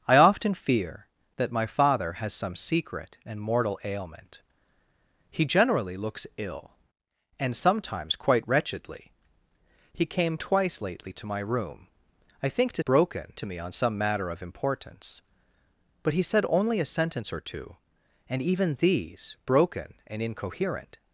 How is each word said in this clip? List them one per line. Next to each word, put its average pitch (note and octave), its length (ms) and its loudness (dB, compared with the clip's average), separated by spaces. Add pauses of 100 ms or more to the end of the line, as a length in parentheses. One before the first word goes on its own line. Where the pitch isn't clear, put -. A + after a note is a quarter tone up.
"I B2+ 100 8
often G3 360 8
fear G2+ 540 -2 (300)
that B2 140 0
my A2+ 140 0
father A#2+ 480 2
has G#2 200 -4
some F#2 220 -4
secret - 720 -2
and A2 140 -10
mortal G#2+ 440 0
ailment. G2 580 -8 (880)
He - 160 0
generally C#3+ 500 2
looks G#2 320 -6 (100)
ill, F2 340 -8 (680)
and B2+ 160 -2
sometimes A2+ 600 0
quite B2 320 2
wretchedly. - 640 -4 (840)
He E3+ 120 0
came E3 320 0
twice F#3+ 440 0
lately F#2 320 -8
to - 120 -12
my G2+ 140 -4
room, G2+ 480 -4 (560)
I C#3 60 0
think B3 240 0
to E3+ 100 -2
broken C3 540 2
to - 80 -8
me F#2 120 -8
on F2 140 -6
some A2 260 0
matter G#2 320 -2
of E2+ 120 -6
importance; - 800 -6 (800)
but D3 120 0
he F3 100 2
said G#3+ 260 2
only G#3 320 2
a C#3 60 0
sentence D#3+ 440 -2
or E2 100 -6
two, - 360 -12 (500)
and C3 140 -4
even F3 360 0
these D#3 680 0
broken C3 480 2 (140)
and A2 160 -6
incoherent. A2+ 760 -4 (160)